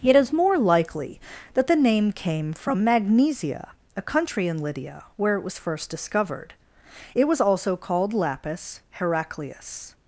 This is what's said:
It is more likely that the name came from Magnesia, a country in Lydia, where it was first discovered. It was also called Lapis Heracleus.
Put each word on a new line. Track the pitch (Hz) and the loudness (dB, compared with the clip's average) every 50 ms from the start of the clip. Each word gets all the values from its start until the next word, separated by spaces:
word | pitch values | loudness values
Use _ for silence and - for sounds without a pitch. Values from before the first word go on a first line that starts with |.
| - | 6
It | 254 254 | 8 6
is | 277 269 - 302 | 6 6 4 2
more | 320 349 392 392 | 2 4 4 4
likely | 330 226 180 170 170 165 - - 156 135 - - - - - - - - - - | 4 4 4 4 4 2 0 -6 -8 -8 -8 -10 -16 -18 -20 -18 -18 -20 -2 -2
that | 254 262 | -2 2
the | 262 339 | 2 4
name | 311 277 233 220 214 214 208 | 4 4 4 4 4 2 0
came | 196 - - 175 160 156 156 156 156 | -2 -2 -4 -2 -2 -2 -4 -6 -6
from | - - - 180 185 208 | -6 -4 -2 0 2 2
Magnesia, | 226 240 233 202 196 220 233 269 311 285 - - 147 127 - - - - _ _ _ _ | 4 2 2 4 4 4 4 4 2 0 -2 -4 -6 -6 -6 -10 -16 -18 _ _ _ _
a | 196 | -12
country | - - - 302 339 - - 214 180 | -10 -2 0 0 0 0 -4 -2 -2
in | 175 165 160 | -2 -2 -2
Lydia, | 147 147 147 139 135 143 143 143 - - _ | -4 -6 -6 -8 -10 -12 -14 -16 -20 -20 _
where | - 202 208 208 | -2 -2 0 0
it | 196 - | -2 -4
was | 180 - - | -8 -12 -8
first | - 170 160 151 - - | -6 -6 -6 -6 -8 -10
discovered. | - - - - - 208 208 170 143 - - - - _ _ _ _ _ _ - - - - - - | -10 -12 -10 -4 -2 -2 -2 -2 -6 -10 -12 -18 -20 _ _ _ _ _ _ -20 -20 -20 -20 -4 0
It | - 269 | 0 2
was | 294 330 - | 2 2 2
also | 214 202 196 175 - 202 185 | 4 2 2 2 0 -4 -4
called | 175 - - 180 175 190 208 | -4 -4 -2 -2 0 0 0
Lapis | 226 220 175 147 135 - - 151 160 175 - - - - _ _ | 0 -2 -2 -2 -4 -6 -8 -8 -8 -8 -10 -16 -18 -18 _ _
Heracleus. | - - 180 175 165 160 160 - - - 147 131 - - - - - - - - _ _ _ | -8 -4 -2 -2 0 -2 -4 -6 -10 -12 -12 -12 -14 -16 -18 -16 -16 -16 -16 -18 _ _ _